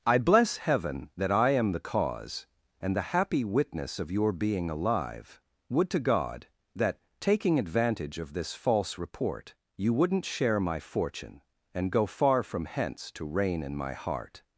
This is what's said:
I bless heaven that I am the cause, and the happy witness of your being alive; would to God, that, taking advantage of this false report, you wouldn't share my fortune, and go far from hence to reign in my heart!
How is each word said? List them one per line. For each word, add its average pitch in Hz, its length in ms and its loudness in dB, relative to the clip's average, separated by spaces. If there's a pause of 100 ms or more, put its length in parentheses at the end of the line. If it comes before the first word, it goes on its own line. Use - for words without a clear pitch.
I 120 120 6
bless 196 400 6
heaven 82 600 0
that 92 140 0
I 113 200 4
am 113 220 2
the 85 80 -2
cause, 58 640 -4 (340)
and 95 140 0
the 95 60 0 (100)
happy 175 320 0
witness 98 560 -2
of 85 120 -4
your 104 200 2
being 92 380 -2
alive; 78 720 -4 (280)
would 170 200 0
to 175 100 0
God, 80 480 0 (260)
that, 101 260 0 (200)
taking 196 400 2
advantage 95 580 0
of 80 160 -8
this 82 220 -6
false 107 420 0
report, 85 580 -6 (200)
you 107 180 0
wouldn't 175 320 2
share 110 360 0
my 82 180 -2
fortune, 71 640 -6 (320)
and 92 180 -2
go 110 140 2
far 131 380 2
from 85 220 -4
hence - 460 -6
to - 140 -10
reign 87 360 0
in 71 140 -6
my 67 180 -4
heart! 67 500 -8 (140)